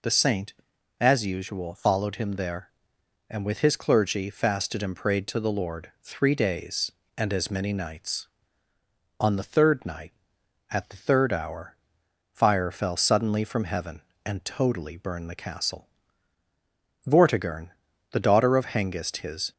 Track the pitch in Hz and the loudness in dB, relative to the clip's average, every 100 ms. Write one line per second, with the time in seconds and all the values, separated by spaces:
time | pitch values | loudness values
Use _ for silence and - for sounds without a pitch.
0 | - - 143 101 98 _ _ _ _ _ | 0 0 2 0 -4 _ _ _ _ _
1 | 123 135 101 92 92 95 87 87 107 98 | 4 4 0 -6 -6 -8 -8 -2 2 2
2 | 104 - 107 95 90 87 - _ _ _ | -2 -4 -6 -4 -4 -6 -12 _ _ _
3 | _ _ _ 110 101 104 151 - - 120 | _ _ _ -6 -4 2 2 2 2 4
4 | 98 101 98 - 113 98 - 104 101 90 | 4 -2 -6 -2 0 0 -4 -4 -4 -2
5 | 107 101 101 117 110 104 85 82 87 _ | 0 0 -2 -4 -2 -2 -4 -8 -14 _
6 | - - 139 139 104 85 - - - _ | -20 0 2 2 0 0 -6 -6 -8 _
7 | _ - 104 98 - 95 101 101 82 80 | _ -6 -2 -2 -2 -4 -2 -4 -6 -10
8 | - - - _ _ _ _ _ _ _ | -8 -10 -10 _ _ _ _ _ _ _
9 | _ _ 110 98 - - 156 139 90 78 | _ _ 0 0 0 2 4 2 -6 -12
10 | 80 _ _ _ _ _ _ 104 - 95 | -14 _ _ _ _ _ _ -6 -6 -8
11 | - 131 131 87 80 82 80 _ _ _ | 2 2 2 -2 -4 -10 -14 _ _ _
12 | _ _ _ - 110 98 90 - 95 87 | _ _ _ 4 4 4 0 -2 -4 0
13 | - 107 110 107 107 113 90 95 85 78 | 2 2 2 0 -2 -4 -2 -4 -6 -14
14 | _ _ - 98 - - 131 101 76 85 | _ _ -8 -6 -8 0 0 0 -8 -8
15 | 95 87 85 87 - 82 - - _ _ | -8 -6 -8 -10 -10 -6 -6 -8 _ _
16 | _ _ _ _ _ _ _ _ _ _ | _ _ _ _ _ _ _ _ _ _
17 | - 151 175 107 90 80 85 _ _ _ | 4 8 8 6 -2 -8 -14 _ _ _
18 | _ 107 98 104 127 131 123 113 95 87 | _ 0 4 6 6 2 0 -2 -2 -4
19 | - - 85 80 - | -8 -8 -10 -8 -8